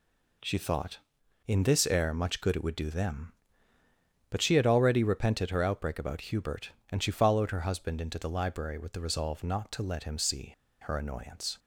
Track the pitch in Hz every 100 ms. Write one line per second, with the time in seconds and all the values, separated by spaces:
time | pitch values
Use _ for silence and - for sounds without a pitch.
0 | _ _ _ _ - 98 - 78 85 -
1 | _ _ _ _ - 101 95 151 - 90
2 | 80 80 87 - 95 87 80 80 78 80
3 | 98 71 82 _ _ _ _ _ _ _
4 | _ _ _ 95 - 160 120 120 127 123
5 | 107 98 120 110 90 90 90 101 80 -
6 | 71 73 - 110 78 - - - _ 95
7 | - - 110 107 104 92 90 90 - 80
8 | 82 85 80 90 90 80 78 78 80 87
9 | 82 85 78 78 87 98 110 - 98 82
10 | - 76 - 69 - - _ _ - 76
11 | 73 64 - 82 - -